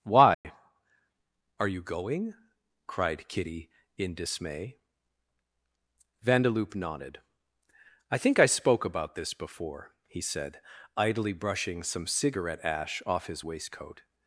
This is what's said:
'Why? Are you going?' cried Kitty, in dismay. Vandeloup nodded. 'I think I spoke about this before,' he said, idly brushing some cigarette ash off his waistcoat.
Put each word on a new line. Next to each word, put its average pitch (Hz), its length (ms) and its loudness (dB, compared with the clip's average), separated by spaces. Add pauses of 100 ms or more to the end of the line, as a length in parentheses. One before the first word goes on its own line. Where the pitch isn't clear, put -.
'Why? 110 500 6 (1080)
Are 104 80 0
you 92 140 -4
going?' 117 520 -4 (520)
cried 82 420 -2
Kitty, 82 420 -6 (280)
in 92 160 -4
dismay. 82 640 -8 (1500)
Vandeloup 123 500 4
nodded. 76 460 -6 (920)
'I 120 80 0
think 262 220 4
I 151 60 12
spoke - 400 4
about 82 300 -4
this 82 180 -6
before,' 78 600 -10 (140)
he 87 140 -8
said, - 400 -8 (340)
idly 107 380 0
brushing 90 500 -4
some 85 240 -6
cigarette 87 560 -2
ash 78 420 -4
off 90 200 -2
his 82 180 -8
waistcoat. 80 600 -12 (240)